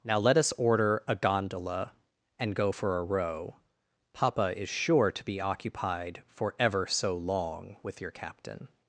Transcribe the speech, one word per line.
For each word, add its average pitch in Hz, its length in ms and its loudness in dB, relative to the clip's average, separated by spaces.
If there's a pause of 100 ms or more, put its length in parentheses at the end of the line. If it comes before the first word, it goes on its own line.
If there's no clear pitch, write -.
Now 110 140 2
let 117 180 6
us 156 180 4
order 110 540 4
a 117 80 0
gondola, 95 760 -2 (480)
and 107 160 -2
go 101 160 2
for 95 280 0
a 87 60 -2
row. 87 540 -2 (560)
Papa 101 440 0
is 98 120 -6
sure 131 420 4
to - 140 -12
be 98 160 -4
occupied 92 880 -4
for - 300 -4
ever 98 300 2
so 95 300 0
long 90 680 -4
with - 160 -10
your 90 120 -8
captain." - 580 -12 (180)